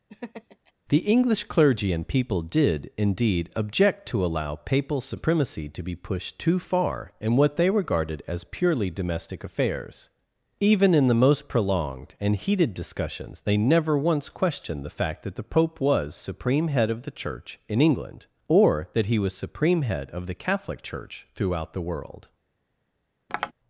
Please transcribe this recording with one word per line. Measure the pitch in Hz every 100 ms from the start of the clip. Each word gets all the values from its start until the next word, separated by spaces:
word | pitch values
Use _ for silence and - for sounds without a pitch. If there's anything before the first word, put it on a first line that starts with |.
| _ 214 247 226 _ _ _ _ _
The | 151
English | 202 240 247 220
clergy | - - 151 113 101
and | 82 82
people | 135 123 95
did, | 82 151 131 76 - -
indeed, | 104 92 117 90 82 -
object | 107 - 196 - -
to | 110
allow | 90 80 76 76
papal | - 139 139 143
supremacy | - 104 - 165 131 - 73
to | -
be | 87 85
pushed | - 92 - -
too | 160 180
far | - 180 110 62 55 _
in | 107 123
what | 147 147
they | 180
regarded | 208 165 85 78 76 -
as | 87 -
purely | - 180 143 95
domestic | 85 90 85 - 90
affairs, | - - 120 73 50 - - _ _ _ _ _
even | 202 208 190
in | 160 127
the | 117
most | 131 147 -
prolonged | 123 98 92 73 65 78 -
and | 104 101
heated | - 196 147
discussions | 92 85 - 80 - 60 -
they | - 104
never | 113 165 156 147
once | 156 151 -
questioned | - 180 - - 73 71
the | -
fact | 87 78
that | 98 -
the |
Pope | - 160 165 -
was | 135 117 73 -
Supreme | - 90 123 139 165
Head | 135 110
of | 113
the | 127
Church | - - 62 - - _
in | 107
England, | 160 90 57 - - _ _
or | 170 185 78 82
that | 117 101
he | 113
was | 98 -
Supreme | 95 - 156 180
Head | 127 80 69
of | 90 90
the |
Catholic | 92 - 196 - 71
Church | - 67 53 - _ -
throughout | 98 85 80
the | 95
world. | 85 78 - - - _ _ _ _ _ _ _ _ _ _ - - _